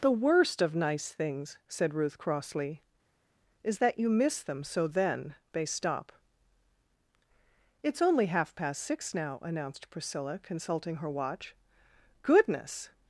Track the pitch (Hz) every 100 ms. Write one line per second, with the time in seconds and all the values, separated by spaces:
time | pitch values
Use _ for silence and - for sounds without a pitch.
0 | 269 233 269 349 349 - 170 160 156 151
1 | - - 156 139 143 - _ - 165 151
2 | 147 - - 147 - 156 143 151 _ _
3 | _ _ _ _ _ _ 208 208 240 -
4 | 226 220 285 - - 139 147 175 160 170
5 | 190 127 131 - _ 165 156 - 175 147
6 | - _ _ _ _ _ _ _ _ _
7 | _ _ _ _ _ _ _ _ 294 -
8 | 349 311 196 170 151 - 151 143 - 302
9 | - 185 151 135 165 160 139 135 - 165
10 | - 151 139 180 - 165 - 165 170 160
11 | 156 139 135 156 - _ _ _ _ _
12 | _ _ - 349 440 139 - - - _